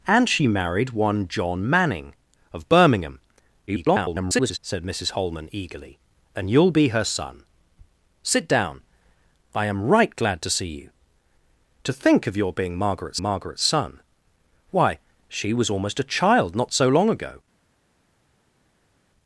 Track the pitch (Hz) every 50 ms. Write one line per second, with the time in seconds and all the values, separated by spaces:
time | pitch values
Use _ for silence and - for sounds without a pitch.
0 | _ - 202 240 254 226 - - 151 120 104 95 90 85 87 98 131 131 117 107
1 | 107 104 104 104 98 85 - 110 90 87 90 90 98 120 160 185 185 156 104 78
2 | 69 69 - _ _ _ _ _ _ _ - 85 80 _ 165 175 180 151 120 98
3 | 82 73 67 - _ _ _ _ _ _ _ _ _ - 98 87 80 151 180 208
4 | 92 92 85 92 95 92 - 123 131 - 90 - - - - 90 82 95 90 -
5 | 90 - - 101 95 90 82 78 78 - - 104 92 82 - 73 69 65 - _
6 | _ _ _ _ _ _ _ - 95 95 113 143 175 190 151 156 151 127 104 113
7 | 104 - - - 80 67 62 - _ _ _ _ _ _ _ _ - _ _ _
8 | _ _ _ _ _ - - 254 160 - 143 120 98 80 69 67 _ _ _ _
9 | _ _ _ _ _ _ _ _ _ _ - 110 104 104 101 98 101 127 202 226
10 | 226 - - - 117 104 92 85 - 90 - - 98 85 76 71 - - _ _
11 | _ _ _ _ _ _ _ _ _ _ _ _ _ _ _ _ _ - 131 -
12 | - 320 320 214 - - 92 101 101 92 87 - 95 90 87 87 101 101 92 -
13 | 87 82 - - 90 104 101 90 - 87 - - - - - 151 110 71 - -
14 | _ _ _ _ _ _ _ _ _ _ _ _ _ _ - 185 151 104 87 -
15 | _ _ _ _ _ _ - - - 101 113 120 117 104 104 98 95 101 - -
16 | 131 - - - 175 196 240 240 143 87 85 113 123 - - - 139 127 131 160
17 | 196 226 185 - - 90 - - _ _ _ _ _ _ _ _ _ _ _ _
18 | _ _ _ _ _ _ _ _ _ _ _ _ _ _ _ _ _ _ _ _
19 | _ _ _ _ _